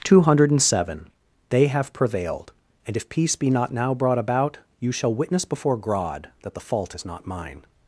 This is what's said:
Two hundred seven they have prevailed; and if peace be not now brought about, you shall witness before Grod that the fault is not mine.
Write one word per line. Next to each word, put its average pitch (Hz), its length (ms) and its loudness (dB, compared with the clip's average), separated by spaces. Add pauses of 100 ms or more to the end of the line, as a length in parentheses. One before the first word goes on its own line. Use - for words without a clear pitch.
Two 190 180 8
hundred 147 400 4
seven 82 500 -2 (380)
they 131 180 4
have 139 260 -4
prevailed; 87 600 -4 (340)
and 110 100 -6
if - 100 -6
peace 165 280 -2
be 135 160 0
not 123 200 0
now 123 220 -2
brought 127 240 0
about, 123 400 -2 (220)
you 123 120 -2
shall 123 220 -2
witness 165 320 -2
before 135 320 -2
Grod 92 480 -4 (160)
that - 140 -12
the - 40 -8
fault 104 380 -6
is - 100 -14
not 87 220 -12
mine. 85 380 -12 (220)